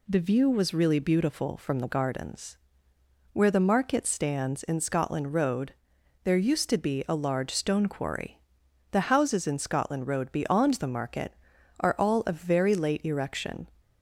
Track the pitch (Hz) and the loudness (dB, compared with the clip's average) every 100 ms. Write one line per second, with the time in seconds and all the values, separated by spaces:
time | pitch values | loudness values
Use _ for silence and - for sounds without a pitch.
0 | - 190 175 226 269 233 185 165 165 151 | 0 0 4 4 4 2 0 2 4 2
1 | 143 160 160 - 143 - - 135 123 135 | 2 2 2 -2 -6 -6 -4 -4 -2 -2
2 | 131 - 80 - - - _ _ _ _ | -2 -4 -10 -12 -16 -18 _ _ _ _
3 | _ _ _ - 208 190 185 233 262 262 | _ _ _ 2 4 6 4 2 2 -2
4 | - - 147 143 131 139 - 165 - 175 | -2 -2 -2 -2 -2 -4 -2 -4 0 -2
5 | - 160 139 160 139 123 139 - _ _ | 0 -4 -2 0 0 -2 -6 -12 _ _
6 | _ _ 190 185 208 302 - 196 151 135 | _ _ 0 2 2 0 0 0 0 -4
7 | - 160 143 131 135 - - 202 202 - | -2 -2 0 -2 -2 -4 0 0 0 -2
8 | 78 76 - _ _ _ _ _ _ 196 | -6 -4 -8 _ _ _ _ _ _ -2
9 | - 269 294 196 156 143 - 151 - 139 | 4 2 4 0 -2 -4 -2 -2 -2 -6
10 | 127 139 127 151 - 196 285 254 139 120 | -4 -4 -2 -4 0 2 2 0 -2 -4
11 | 117 - - _ _ _ _ - 180 - | -6 -8 -8 _ _ _ _ -2 -2 2
12 | 202 226 - 160 175 175 190 196 156 151 | 2 2 0 -4 2 4 4 2 2 0
13 | 160 143 139 - - - 165 _ _ _ | -2 -2 -4 -6 -8 -8 -12 _ _ _